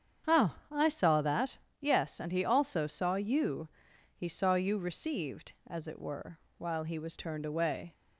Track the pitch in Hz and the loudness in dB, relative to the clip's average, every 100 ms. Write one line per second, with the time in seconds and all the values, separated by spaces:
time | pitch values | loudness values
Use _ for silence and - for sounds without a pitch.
0 | _ _ - 320 190 - _ 294 311 - | _ _ 4 6 4 0 _ 0 2 4
1 | 175 156 143 160 262 - _ _ 285 233 | 4 4 4 0 -2 -6 _ _ 2 2
2 | 143 - 165 180 185 254 277 170 151 - | 2 -4 -2 -2 2 2 2 0 -2 0
3 | 180 196 208 285 226 139 156 _ _ _ | 0 0 0 0 0 -2 -8 _ _ _
4 | _ _ 175 - 190 185 185 208 175 - | _ _ -6 0 2 2 2 -2 -2 -4
5 | 311 262 147 104 - - - 170 160 - | -2 -2 -4 -6 -14 -20 -10 -8 -8 -8
6 | 151 147 - 165 _ _ 175 165 160 160 | -6 -6 -10 -14 _ _ -4 -4 -4 -4
7 | 160 - 165 151 151 156 165 135 170 _ | -4 -6 -4 -4 -4 0 0 -2 -8 _
8 | _ | _